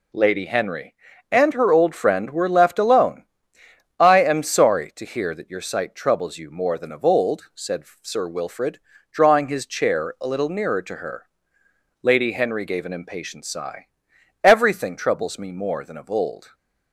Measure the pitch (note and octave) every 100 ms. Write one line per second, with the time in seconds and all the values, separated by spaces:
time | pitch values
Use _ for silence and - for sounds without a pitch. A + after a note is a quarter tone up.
0 | _ - G#2 G2+ F2 A#2+ G#2+ D#2+ - _
1 | - - _ A3+ D4 B3+ A#3 D#3+ E3+ -
2 | A2 F#2+ A#2 D3+ F3+ F3+ F3 - G#3+ B3+
3 | A2+ D2 _ _ _ _ - _ _ _
4 | F3 F#3 E3 D#3 D3 - C3 F#2+ D2+ -
5 | A2 B2 F2+ D#2 - F#2 - G#2 F2+ -
6 | C#3+ G2+ F2 E2 D2+ E2 F2+ E2 E2 D2+
7 | D3+ F3 F#2+ C#3+ - - - F2 - _
8 | - A2+ F2 E2+ F2 - C3 - _ _
9 | _ - D#3 D3 C3+ C#3+ - - B2 E2
10 | D#2+ - C3 C3+ D3 F#3+ G3 G2 F#2 F#2
11 | E2+ B1+ _ _ _ _ _ _ _ _
12 | B2 B2 A#2+ G#2+ A#2+ A2 F#2+ F2+ F2 F2+
13 | E2+ F#2+ D#2+ D2+ - E2+ C#2 - _ _
14 | _ _ _ _ F#3+ A3 A#3 - G2 E2+
15 | C3 F#2 F2+ - F#2+ F2+ G2 D#2 C#2 D#2
16 | D2 G#2+ D#2+ G1+ - _ _ _ _